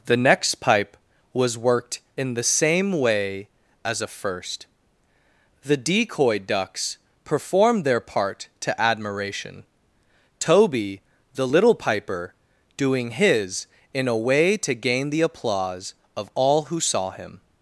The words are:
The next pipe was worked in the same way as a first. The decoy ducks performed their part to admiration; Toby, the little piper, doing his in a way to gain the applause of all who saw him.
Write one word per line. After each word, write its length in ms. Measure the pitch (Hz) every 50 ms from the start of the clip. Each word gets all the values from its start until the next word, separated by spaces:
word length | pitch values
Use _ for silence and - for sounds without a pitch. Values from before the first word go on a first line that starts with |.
| _
The 120 | - 120
next 380 | 123 123 135 185 - - - -
pipe 420 | _ - 131 113 104 101 - - _ _ _ _ _ _ _ _
was 240 | 123 127 123 113
worked 440 | 117 113 123 123 120 - _ - - _ _ _
in 160 | - 135 131 120
the 100 | 117 120
same 560 | - - - 160 151 165 180 196 202 190 156
way 500 | 127 117 107 104 101 98 98 98 101 _ _ _ _ _ _ _ _
as 160 | 113 117 -
a 60 | 110
first. 600 | 98 - - - 101 92 90 - - - - - _ _ _ _ _ _ _ _ _ _ _ _ _ _ _ _ _ _ _ -
The 140 | 131 147
decoy 640 | 139 113 156 180 220 233 220 - - 143 120 107 101
ducks 580 | 95 98 107 98 95 - - - - - - _ _ _ _ _ _
performed 600 | - 156 135 - - - 185 208 233 240 208 147
their 160 | 135 123 113
part 500 | - - - 120 101 98 - _ - _ _ _
to 180 | - - - -
admiration; 840 | 110 113 113 110 107 104 101 101 101 101 101 - - 98 92 98 101 _ _ _ _ _ _ _ _ _ _ _ _ _ _ _
Toby, 600 | - - 160 196 226 196 131 117 104 98 98 95 _ _ _ _ _ _ _
the 140 | - 131
little 280 | 127 135 170 202 240 202
piper, 600 | - - 131 110 101 - - 98 87 87 90 _ _ _ _ _ _ _ _ _
doing 360 | - 139 135 131 131 120 117
his 540 | 120 139 202 196 147 110 101 90 92 - - _ _ _ _ _
in 160 | - 135 131
a 80 | 127 117
way 400 | 110 110 127 135 147 165 180 214
to 160 | 208 - - 127
gain 360 | 113 110 127 123 131 139 147
the 120 | 147 160
applause 720 | 160 160 - - - 120 101 95 92 92 90 90 98 - - _ _ _ _
of 140 | 107 104 - _
all 300 | 135 131 135 143 156 147
who 160 | 131 170 165
saw 300 | - - - 104 95 92
him. 300 | - - 92 87 90 95 _ _ _ _